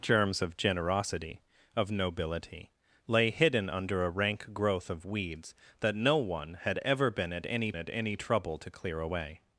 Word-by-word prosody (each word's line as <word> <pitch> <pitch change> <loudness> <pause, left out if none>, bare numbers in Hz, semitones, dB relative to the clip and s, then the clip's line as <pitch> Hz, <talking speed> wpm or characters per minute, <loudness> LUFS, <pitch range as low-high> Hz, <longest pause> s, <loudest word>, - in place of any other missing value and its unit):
Germs 105 -6 +4
of 90 -2 -3
generosity, 90 -3 0 0.3
of 110 -2 +1
nobility, 85 -5 -3 0.3
lay 115 0 +6
hidden 120 - +4
under 95 0 -1
a 90 - +1
rank 105 +4 0
growth 100 -3 0
of 90 -4 -7
weeds 90 -6 -5 0.3
that 110 -1 +3
no 135 +9 +5
one 85 - -3
had 95 +2 -1
ever 135 -1 +4
been 90 -4 -2
at 85 -1 -5
any 115 -2 0
at 85 -1 -7
any 110 -2 -2
trouble 95 -8 -1
to - - -12
clear 80 - -6
away. 80 -1 -5
95 Hz, 170 wpm, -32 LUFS, 85-110 Hz, 0.3 s, lay